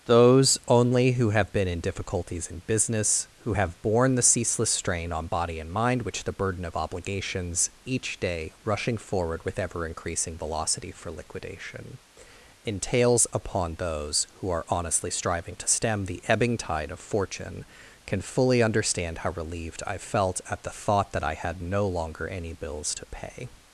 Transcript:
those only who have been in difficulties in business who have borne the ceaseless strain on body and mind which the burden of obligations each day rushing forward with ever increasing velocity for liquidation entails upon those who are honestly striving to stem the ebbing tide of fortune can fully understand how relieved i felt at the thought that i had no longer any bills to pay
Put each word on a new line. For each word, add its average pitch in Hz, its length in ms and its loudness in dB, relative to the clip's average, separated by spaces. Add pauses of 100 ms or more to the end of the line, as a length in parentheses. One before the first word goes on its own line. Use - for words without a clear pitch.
those 123 520 8 (100)
only 123 440 6
who 120 180 2
have 104 240 2
been 101 140 2
in 87 120 -2
difficulties 90 680 -4
in 87 180 -12
business 110 640 0 (160)
who 117 100 -2
have 95 300 0
borne 123 340 4
the 120 60 2
ceaseless - 480 2
strain 85 420 -2
on 80 160 -4
body 85 320 -2
and 80 100 -10
mind 117 340 0
which - 200 -6
the - 80 -2
burden 92 320 -2
of 82 140 -6
obligations 90 920 -4 (140)
each - 340 -4
day 87 360 -4 (100)
rushing 110 320 -2
forward 85 480 -2
with 92 160 -4
ever 85 260 -4
increasing 82 520 -6
velocity 78 540 -4
for 85 200 -12
liquidation - 840 -12 (680)
entails 120 720 2
upon 87 420 -2
those 76 500 -2 (100)
who 104 120 -6
are 82 220 -2
honestly 87 400 -2
striving 90 480 -4
to - 100 -6
stem 107 380 0
the 90 240 -8
ebbing 117 280 4
tide 80 360 -4
of 85 80 -10
fortune 92 680 -4 (400)
can 98 160 -2
fully 127 400 4
understand 104 580 2
how 92 120 -2
relieved 82 560 -8
i 98 100 -4
felt 95 440 0 (100)
at 104 100 -6
the - 80 -8
thought 101 440 0
that - 100 0
i 73 100 -2
had 87 260 -6
no 98 280 0
longer 82 400 -4
any 85 260 -8
bills 76 420 -6
to - 100 -10
pay - 420 -12 (260)